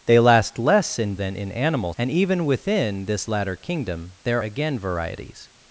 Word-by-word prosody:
They 120 - +8
last 115 -2 +6
less 195 - +3
in 105 -4 -2
than 95 0 -5
in 100 0 -7
animal 125 - -1
and 120 +2 -2
even 180 0 +1
within 135 - 0
this 105 +1 -3
latter 100 -3 -2
kingdom 90 - -6
there 120 -1 +1
again 135 +7 -3
varieties. 90 -5 -7
115 Hz, 170 wpm, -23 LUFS, 100-145 Hz, -, They